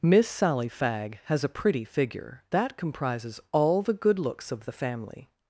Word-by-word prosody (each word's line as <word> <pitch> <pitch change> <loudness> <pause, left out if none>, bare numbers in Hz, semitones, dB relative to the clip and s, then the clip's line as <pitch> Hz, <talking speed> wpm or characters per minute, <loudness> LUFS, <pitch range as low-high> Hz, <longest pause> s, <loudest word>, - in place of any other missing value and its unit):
Miss 200 +7 +8
Sally 150 - +1
Fagg 110 -4 -3
has 150 -2 0
a 145 - +1
pretty 140 - +1
figure, 130 +1 -3
that 215 +10 0
comprises 125 -8 -4
all 155 +6 +5
the 230 - +1
good 210 -1 +3
looks 180 - -4
of 120 -4 -7
the 125 - -8
family." 120 -4 -7
140 Hz, 175 wpm, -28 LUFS, 120-185 Hz, -, Miss